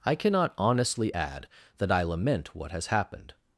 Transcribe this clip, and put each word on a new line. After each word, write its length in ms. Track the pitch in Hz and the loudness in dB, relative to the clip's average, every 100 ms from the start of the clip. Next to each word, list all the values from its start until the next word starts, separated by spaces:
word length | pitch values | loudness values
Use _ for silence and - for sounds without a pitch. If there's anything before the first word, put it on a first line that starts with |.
I 100 | - | 0
cannot 380 | 156 208 190 170 - | 0 2 2 0 2
honestly 560 | 104 123 117 - 107 | 2 4 2 0 -2
add 340 | 85 73 69 71 - - _ | -2 -4 -6 -14 -20 -20 _
that 120 | 95 | 2
I 120 | 92 | 2
lament 520 | 85 82 117 110 - | 2 0 0 0 -4
what 160 | - 76 | -12 -8
has 160 | 82 - | -8 0
happened. 460 | 110 95 - - - _ | 0 -2 -10 -18 -20 _